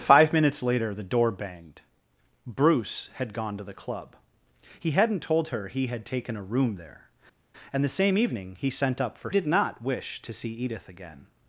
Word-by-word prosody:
Five 155 +3 +9
minutes 150 -3 +4
later 120 -4 +1
the 105 - -7
door 120 +5 +3
banged. 90 -7 -10 0.7
Bruce 130 -1 +2
had 120 -5 -6
gone 110 -3 -4
to 105 - -9
the 100 - -11
club. - - -9 0.6
He 165 -2 -1
hadn't 205 0 +3
told 160 0 +1
her 100 -2 -5
he 130 +2 -2
had 120 -2 -6
taken 125 -3 -4
a - - -8
room 115 +1 0
there, 80 -4 -18 0.6
and 135 +1 +2
the 140 - +1
same 195 +3 +3
evening 95 - -1
he 135 - 0
sent 130 0 +1
up 120 - -4
for - - -8
did 200 -3 +2
not 170 - +1
wish 130 0 -4
to 115 - -9
see 115 0 -4
Edith 115 -3 -6
again. 85 -6 -16
125 Hz, 195 wpm, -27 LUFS, 105-145 Hz, 0.7 s, Five